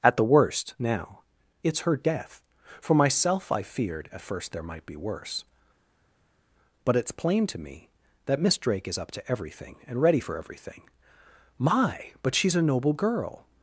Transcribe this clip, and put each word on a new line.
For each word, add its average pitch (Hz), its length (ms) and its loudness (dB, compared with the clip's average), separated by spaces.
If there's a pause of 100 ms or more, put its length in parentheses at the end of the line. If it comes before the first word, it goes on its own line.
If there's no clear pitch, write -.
At 120 140 6
the 117 60 4
worst 131 560 4
now 117 420 -4 (420)
it's 160 180 -2
her 165 140 2
death! - 460 -4 (400)
For - 140 2
myself 165 560 2
I 107 100 0
feared 85 500 -6
at - 100 -12
first - 300 -8
there 82 120 -8
might 82 220 -12
be 80 100 -12
worse; 85 500 -8 (1400)
but 123 120 2
it's - 160 -2
plain 202 360 0
to - 100 -8
me 76 320 -14 (360)
that 139 140 0
Miss 185 180 2
Drake 101 300 -2
is 92 100 -6
up 87 140 -8
to - 200 -8
everything - 440 -8 (120)
and 123 140 -4
ready 160 180 6
for - 180 -6
everything. - 460 -14 (760)
My! 180 540 0 (100)
but 131 140 0
she's 175 200 2
a 175 60 4
noble 143 320 2
girl! 202 520 -2 (160)